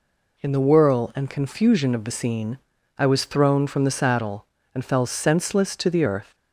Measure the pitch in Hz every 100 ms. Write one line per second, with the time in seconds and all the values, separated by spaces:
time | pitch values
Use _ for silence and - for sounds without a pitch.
0 | _ _ _ _ 143 135 135 156 151 123
1 | 117 - 135 - 139 - 226 208 135 120
2 | 110 - 123 113 110 127 _ _ _ -
3 | 135 135 - 143 143 139 143 147 135 -
4 | 135 120 107 101 _ _ _ 131 - 131
5 | 123 - 156 165 - 202 196 - 180 170
6 | 135 98 - _ _